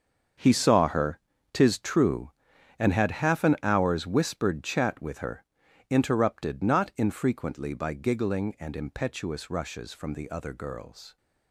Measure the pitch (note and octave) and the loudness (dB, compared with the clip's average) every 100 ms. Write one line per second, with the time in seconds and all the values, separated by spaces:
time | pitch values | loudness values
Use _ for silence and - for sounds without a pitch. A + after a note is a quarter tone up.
0 | _ _ _ _ C3 A#2 - G#2 D#2 E2 | _ _ _ _ 4 6 6 6 6 2
1 | D2+ D#2+ _ _ _ - C3 - - E3+ | -2 -4 _ _ _ 4 4 4 -2 2
2 | A2 B1 B1 _ _ _ _ _ A2 F#2+ | 2 0 -8 _ _ _ _ _ 2 2
3 | G#2+ F#2+ D#3 D#3+ D#3 D3 G#2 G2+ F#2 E2+ | 0 0 -2 2 2 2 2 2 2 0
4 | F2 A2 E3+ - G#2+ D#2 - - A#2+ - | 0 -2 -2 -2 -2 -2 -4 -2 -2 -4
5 | D#2 C2+ A#1+ - _ _ _ _ _ C3 | -12 -8 -8 -10 _ _ _ _ _ 0
6 | B2+ A#2+ A2+ _ D#2+ C#2 G2 D#3+ G3 - | 2 2 2 _ -6 -2 2 2 0 -2
7 | A2 - C3 - D#2+ C2+ D2 C2+ D#2 D2 | -2 0 -2 -2 -6 -6 -8 -4 -6 -4
8 | A#2+ A#2 G#2+ F#2+ G#2 - D#2 D2+ D2 - | -2 -2 -2 -2 -4 -6 -10 -8 -8 -6
9 | C3 - F2+ D2+ - F2+ D2+ - A#1 - | -6 -6 -8 -8 -6 -6 -6 -12 -14 -10
10 | D#2 D2 D2 E2 D#2 C2+ D2 A#1+ - - | -8 -8 -8 -10 -10 -10 -10 -10 -14 -20
11 | - _ _ _ _ | -20 _ _ _ _